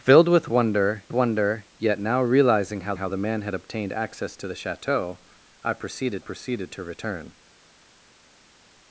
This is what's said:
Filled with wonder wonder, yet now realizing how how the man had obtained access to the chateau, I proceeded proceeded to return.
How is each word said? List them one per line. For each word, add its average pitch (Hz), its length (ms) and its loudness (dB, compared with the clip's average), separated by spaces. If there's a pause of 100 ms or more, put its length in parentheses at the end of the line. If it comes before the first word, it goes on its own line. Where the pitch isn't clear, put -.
Filled 156 280 8
with 170 200 4
wonder 107 640 2
wonder, 110 520 0 (160)
yet 104 180 2
now 117 240 0
realizing 117 600 2
how 101 140 -6
how 95 120 -6
the 95 160 -4
man 107 200 -2
had 98 120 -6
obtained 101 380 -6
access 110 420 -6
to - 120 -12
the 90 80 -6
chateau, 92 640 -4 (440)
I 117 100 -2
proceeded 104 520 -6
proceeded 98 540 -8
to - 120 -12
return. 85 500 -10 (1600)